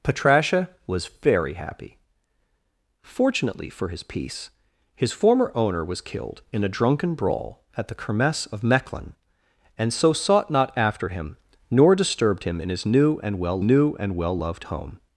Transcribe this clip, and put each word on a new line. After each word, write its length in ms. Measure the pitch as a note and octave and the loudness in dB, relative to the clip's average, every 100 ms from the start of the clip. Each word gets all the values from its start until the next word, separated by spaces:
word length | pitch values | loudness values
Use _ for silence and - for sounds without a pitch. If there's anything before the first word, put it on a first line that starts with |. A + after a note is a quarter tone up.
Patrasche 640 | - C#3+ C#3+ C#3+ D3+ F#3 F3+ _ - | -2 0 4 4 4 0 -2 _ -6
was 200 | F#2 - | -6 -6
very 460 | _ D3+ G2 C#2 | _ 2 2 0
happy. 440 | F2 D#2+ - - _ _ _ _ _ _ _ _ _ _ _ | -6 -10 -12 -18 _ _ _ _ _ _ _ _ _ _ _
Fortunately 680 | - - C4 B3 A#2+ - - | -14 0 0 2 -4 -4 -12
for 200 | - F#2 | -6 -6
his 140 | E2+ | -6
peace, 460 | - F2+ C2 - - _ _ _ _ | -8 -8 -8 -10 -16 _ _ _ _
his 160 | _ B2 | _ -4
former 400 | - G#3 C4 B3 | 2 4 4 2
owner 280 | A#2 G#2+ F2 | 0 0 0
was 180 | D#2+ F2+ | -4 -6
killed 400 | - - G#1 - _ | -8 -8 -8 -12 _
in 120 | A2 | -2
a 60 | G2+ | -2
drunken 460 | G2+ A#2 C#3+ F3 | 0 0 2 -2
brawl 480 | D#3+ F#2 B1 A1 - _ - | -2 -2 -2 -6 -14 _ -10
at 100 | A2 | -8
the 80 | |
Kermesse 500 | - - G#2+ C#3 E3 - | -8 -4 0 0 0 -8
of 140 | G2+ | -4
Mechlin, 520 | A2+ B2+ - - - - _ _ _ _ _ - | 2 0 0 -12 -12 -18 _ _ _ _ _ -4
and 160 | A2+ | -4
so 200 | - D#3+ | 2 2
sought 360 | D#3 - G3+ - | 2 2 2 2
not 200 | C#3+ C3 - | 0 0 2
after 320 | G#2+ - F2+ | 0 0 -6
him 280 | F2+ D2+ - _ _ _ | -6 -8 -12 _ _ _
nor 240 | A#2+ D#3 | 6 6
disturbed 480 | F#3+ F#3+ - A2 F#2 | 6 0 0 0 0
him 160 | - E2+ | -4 -4
in 100 | E2+ | -4
his 160 | F2+ | -4
new 320 | G#2+ B2+ D3+ D3+ | 2 4 4 0
and 160 | G#2 G2 | -4 -4
well 200 | F2 F#2+ | -2 0
new 320 | G2+ C3+ D3 - | 4 4 4 0
and 160 | G2 F2 | -4 -2
well 200 | E2+ F2+ | -2 -2
loved 280 | D#2+ E2+ | -4 -6
home. 340 | - D2+ - - _ | -8 -8 -8 -16 _